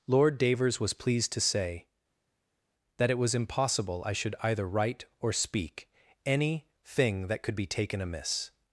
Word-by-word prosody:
Lord 135 +2 +5
Davers 125 -1 +3
was 105 -3 +1
pleased 120 +1 +1
to 115 - -2
say, 90 -5 +1 1.1
that 120 +1 +3
it 125 - +2
was 120 -1 +2
impossible 110 -7 0
I 105 - -2
should 105 +1 -2
either 110 -3 0
write 105 +5 -1 0.2
or - - 0
speak - - -2 0.4
any 150 +3 +1 0.2
thing 100 -9 +1
that 110 - -3
could 120 - -3
be 100 -2 -3
taken 105 -2 -2
amiss. 85 -5 -3
115 Hz, 160 wpm, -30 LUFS, 100-130 Hz, 1.1 s, Lord